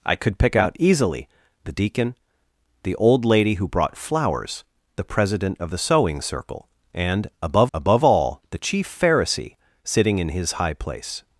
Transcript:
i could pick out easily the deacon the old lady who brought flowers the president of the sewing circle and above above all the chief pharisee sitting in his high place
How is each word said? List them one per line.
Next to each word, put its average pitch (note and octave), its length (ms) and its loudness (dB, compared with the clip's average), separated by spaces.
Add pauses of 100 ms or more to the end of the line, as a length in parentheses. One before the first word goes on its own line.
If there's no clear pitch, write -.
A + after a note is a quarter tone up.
i E2+ 100 0
could G#2 220 -4
pick - 180 2
out F#2 240 2
easily C3+ 480 2 (360)
the - 80 -10
deacon A2 440 -2 (680)
the F#2 120 -4
old A#2 300 4
lady G#2+ 300 4
who F#2 120 -4
brought - 280 -2
flowers G#2+ 680 -4 (320)
the F#2 80 -6
president G2 560 -2
of E2 120 -8
the F2 80 -6
sewing F2+ 440 0
circle - 460 -10 (260)
and F2+ 360 -2 (120)
above G2+ 320 2
above G2+ 320 2
all E2+ 380 2 (100)
the - 80 -8
chief - 280 -4
pharisee - 680 -2 (280)
sitting G#2 360 2
in E2 100 -2
his E2+ 240 -4
high E2+ 200 -2
place - 500 -10 (160)